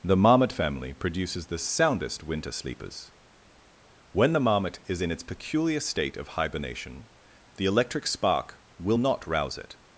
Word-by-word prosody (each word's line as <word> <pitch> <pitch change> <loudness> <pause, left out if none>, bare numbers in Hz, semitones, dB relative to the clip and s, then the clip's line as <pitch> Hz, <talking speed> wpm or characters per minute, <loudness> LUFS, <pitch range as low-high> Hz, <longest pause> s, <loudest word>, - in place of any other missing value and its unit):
The 95 +2 +4
marmot 125 +6 +8
family 70 -2 -3
produces 90 +1 -4
the 85 -1 -5
soundest 85 -1 +1
winter 80 -1 -6
sleepers. 60 -2 -9 1.0
When 150 - +5
the 155 - +4
marmot 105 -8 +2
is 95 -2 -3
in 90 -2 -1
its 85 - -5
peculiar 155 -1 -2
state - - -2
of - - -10
hibernation 65 -3 -5 0.5
the 95 - -2
electric 120 +6 +1
spark - - 0 0.2
will 105 +6 +2
not 130 +3 +1
rouse - - -1
it. - - -14
95 Hz, 150 wpm, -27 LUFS, 80-120 Hz, 1.0 s, marmot